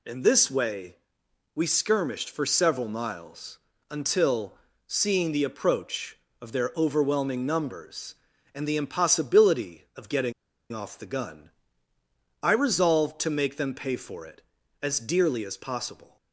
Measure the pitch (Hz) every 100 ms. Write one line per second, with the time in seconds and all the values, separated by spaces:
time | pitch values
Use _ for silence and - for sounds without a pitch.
0 | - 127 165 254 - 131 117 101 90 -
1 | _ _ _ _ _ - 165 - - 214
2 | 156 110 - - 143 - 175 127 113 110
3 | 117 90 82 - - - _ _ _ 147
4 | 143 190 156 120 98 - _ _ _ -
5 | 208 185 170 147 139 - 185 120 90 -
6 | - - _ _ 117 127 123 160 156 147
7 | 139 143 135 127 131 160 143 90 78 -
8 | - - _ _ _ 143 147 151 143 -
9 | 170 - 131 190 208 143 95 82 _ -
10 | 117 139 127 - _ _ _ 113 101 -
11 | 95 131 101 76 76 _ _ _ _ _
12 | _ _ _ _ 151 226 269 185 175 160
13 | 151 - 165 147 143 - 139 131 135 123
14 | - 90 80 - _ _ _ _ 143 135
15 | 117 175 175 123 98 - - 123 - 101
16 | - _ _